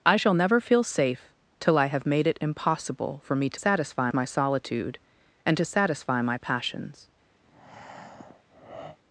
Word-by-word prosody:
I 205 - +7
shall 215 -2 +3
never 185 +7 +4
feel 240 0 +4
safe 135 - -2 0.3
till 170 -3 +4
I 140 - +5
have 140 0 -3
made 145 +1 +2
it 160 - +1
impossible 150 -2 -3
for 140 - -2
me 135 0 0
to 125 - -10
satisfy 145 -10 0
my 130 - +1
solitude 135 0 -2 0.5
and 165 -1 +3
to 175 - +1
satisfy 150 -9 0
my 120 0 -1
passions. 125 0 -6
145 Hz, 145 wpm, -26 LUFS, 135-175 Hz, 0.5 s, I